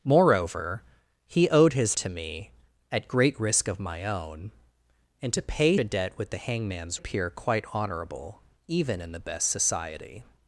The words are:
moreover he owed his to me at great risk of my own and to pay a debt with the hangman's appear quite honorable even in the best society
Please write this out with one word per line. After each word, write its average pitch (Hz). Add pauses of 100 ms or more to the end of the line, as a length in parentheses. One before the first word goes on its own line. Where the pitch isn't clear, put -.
moreover 98 (460)
he 170
owed 156
his 123
to -
me 82 (380)
at -
great 131
risk 110
of 95
my 90
own 87 (720)
and 123
to -
pay 160
a 123
debt 98
with -
the -
hangman's 95
appear 90
quite 110
honorable 85 (260)
even 139
in 82
the 85
best 82
society 80 (240)